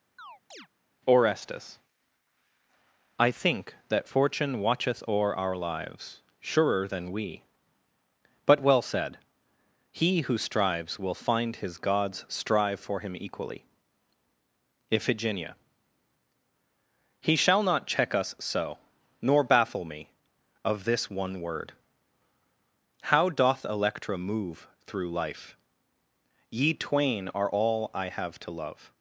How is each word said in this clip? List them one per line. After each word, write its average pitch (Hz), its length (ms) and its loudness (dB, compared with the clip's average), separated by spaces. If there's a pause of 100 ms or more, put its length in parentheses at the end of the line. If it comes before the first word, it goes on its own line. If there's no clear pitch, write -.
(1040)
ORESTES. - 720 2 (1400)
I 120 120 6
think - 440 -2 (140)
that 107 180 0
Fortune 135 540 0
watcheth 120 440 0
o'er 104 300 0
our 95 220 -2
lives, 85 640 -6 (180)
Surer 110 480 2
than 90 240 -6
we. 95 320 -6 (1040)
But 143 160 8
well 135 220 6
said: 78 340 -4 (720)
he 175 320 2
who 123 160 0
strives 90 640 -2
Will 92 260 -4
find 117 300 0
his 90 240 -8
gods 101 480 0
strive 104 520 0
for 98 200 -6
him 92 160 -8
equally. - 500 -10 (1300)
IPHIGENIA. 110 640 -2 (1600)
He 160 160 2
shall 190 280 4
not 175 240 0
check - 260 0
us 98 240 -2
so, 80 400 -4 (420)
nor 143 220 4
baffle 120 440 2
me 76 240 -12 (540)
Of 104 200 0
this 117 260 0
one 95 320 -4
word. 82 300 -8 (1400)
How 160 180 4
doth 135 380 2
Electra 104 540 -2
move 95 480 -6 (160)
Through 90 260 -6
life? 82 460 -6 (960)
Ye 143 220 0
twain 127 560 0
are 101 200 -2
all 110 420 0
I 95 180 -4
have 87 280 -6
to - 140 -10
love. 80 380 -10 (100)